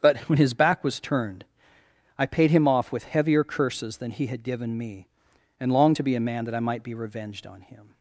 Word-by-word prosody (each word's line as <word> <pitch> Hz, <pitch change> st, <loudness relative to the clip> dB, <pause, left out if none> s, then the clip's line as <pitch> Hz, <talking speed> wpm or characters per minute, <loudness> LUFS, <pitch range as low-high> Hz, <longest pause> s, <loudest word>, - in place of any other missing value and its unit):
But 150 Hz, -1 st, +6 dB
when 155 Hz, -2 st, +3 dB
his 140 Hz, -5 st, +5 dB
back 155 Hz, +6 st, +3 dB
was 135 Hz, -2 st, -2 dB
turned 105 Hz, -9 st, -4 dB, 0.7 s
I -, -, +1 dB
paid 160 Hz, -1 st, +3 dB
him 160 Hz, -3 st, +6 dB
off 125 Hz, -3 st, +2 dB
with 120 Hz, -4 st, -6 dB
heavier 150 Hz, -1 st, +2 dB
curses 120 Hz, -6 st, -3 dB
than 120 Hz, -2 st, -8 dB
he 140 Hz, +3 st, -4 dB
had 125 Hz, -3 st, -9 dB
given 120 Hz, -2 st, -5 dB
me, 105 Hz, -6 st, -10 dB, 0.5 s
and 130 Hz, -1 st, -2 dB
longed 150 Hz, +4 st, +5 dB
to 150 Hz, -, -2 dB
be 135 Hz, -2 st, 0 dB
a 120 Hz, -, -2 dB
man 120 Hz, 0 st, -3 dB
that 115 Hz, 0 st, -6 dB
I 115 Hz, -, -3 dB
might 120 Hz, -1 st, -3 dB
be 120 Hz, -1 st, -10 dB
revenged 110 Hz, -3 st, -10 dB
on 95 Hz, +1 st, -18 dB
him. 105 Hz, +3 st, -25 dB
120 Hz, 230 wpm, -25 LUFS, 115-145 Hz, 0.7 s, But